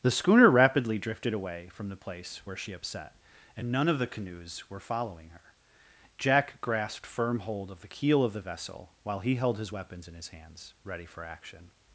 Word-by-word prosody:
The 125 Hz, -, +4 dB
schooner 225 Hz, -, +9 dB
rapidly 130 Hz, -, +5 dB
drifted 110 Hz, +2 st, -4 dB
away 90 Hz, -3 st, -8 dB
from 100 Hz, +2 st, -10 dB
the 95 Hz, -, -10 dB
place 90 Hz, -2 st, -12 dB
where -, -, -10 dB
she -, -, -8 dB
upset, -, -, -10 dB, 0.4 s
and 120 Hz, +2 st, -6 dB
none 140 Hz, +5 st, +2 dB
of 165 Hz, -4 st, +3 dB
the 125 Hz, -, -1 dB
canoes 90 Hz, -7 st, -11 dB
were 100 Hz, -, -11 dB
following 100 Hz, -8 st, -7 dB
her. 85 Hz, 0 st, -23 dB, 0.7 s
Jack 140 Hz, +1 st, +2 dB
grasped 110 Hz, -2 st, -3 dB
firm 120 Hz, 0 st, -2 dB
hold 100 Hz, -1 st, -8 dB
of 95 Hz, -3 st, -16 dB
the 105 Hz, -, -19 dB
keel 145 Hz, -1 st, +2 dB
of 120 Hz, -4 st, 0 dB
the 105 Hz, -, -8 dB
vessel 85 Hz, -4 st, -11 dB
while 105 Hz, -1 st, -5 dB
he 125 Hz, +7 st, 0 dB
held 125 Hz, -3 st, -1 dB
his 110 Hz, -1 st, -8 dB
weapons 90 Hz, -3 st, -12 dB
in 85 Hz, -, -17 dB
his 85 Hz, +1 st, -12 dB
hands 80 Hz, 0 st, -18 dB
ready 85 Hz, 0 st, -10 dB
for 80 Hz, -, -14 dB
action. 85 Hz, +1 st, -15 dB
105 Hz, 200 wpm, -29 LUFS, 90-120 Hz, 0.7 s, schooner